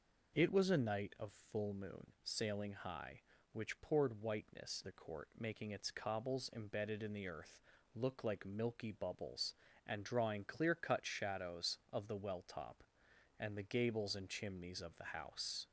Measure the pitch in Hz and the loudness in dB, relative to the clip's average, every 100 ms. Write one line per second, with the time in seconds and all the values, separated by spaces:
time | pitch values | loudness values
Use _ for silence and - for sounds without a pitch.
0 | _ _ _ 139 165 190 185 170 113 101 | _ _ _ 4 6 8 8 6 6 2
1 | 101 - 104 - - 110 104 98 98 - | 0 -4 -8 -8 -4 0 0 -2 -6 -8
2 | - - - - 110 101 104 101 95 78 | -12 -10 -4 0 0 0 -2 -4 -6 -4
3 | 67 69 _ - _ 117 107 - - 151 | -6 -12 _ -20 _ -6 -4 -6 4 4
4 | 139 107 110 107 - - - - 98 - | 4 2 -2 -2 -4 -12 -6 -6 -6 -12
5 | - 78 - - 113 107 107 101 - - | -8 -8 -8 -6 -4 -4 -6 -4 -4 -2
6 | 110 110 123 131 - 117 104 104 107 107 | 0 0 0 -2 -2 -6 -2 0 0 0
7 | 110 104 95 78 - - - - _ 110 | -2 -2 -4 -6 -10 -18 -20 -20 _ 0
8 | 131 - 117 101 98 101 117 - 110 104 | 0 2 0 0 -2 0 0 0 -6 -2
9 | 92 90 71 62 - - - - - 107 | -2 -2 -6 -4 -4 -6 -20 -18 -4 -4
10 | 101 123 113 104 98 - 165 170 - 120 | 2 4 4 2 -4 2 4 4 4 2
11 | - - 104 95 90 87 - - _ 123 | 2 -2 0 0 -2 -2 -2 -4 _ -4
12 | 104 104 101 90 - - 60 - - _ | -2 -2 0 -4 -4 -8 -8 -10 -20 _
13 | - - - - 107 104 101 123 120 110 | -20 -20 -20 -6 -4 -2 0 4 4 4
14 | 101 98 92 - 107 92 87 90 85 - | 0 -2 -4 -4 -2 -4 -6 -6 -8 -8
15 | - 85 71 - - - - | -8 -6 -8 -6 -4 -4 -6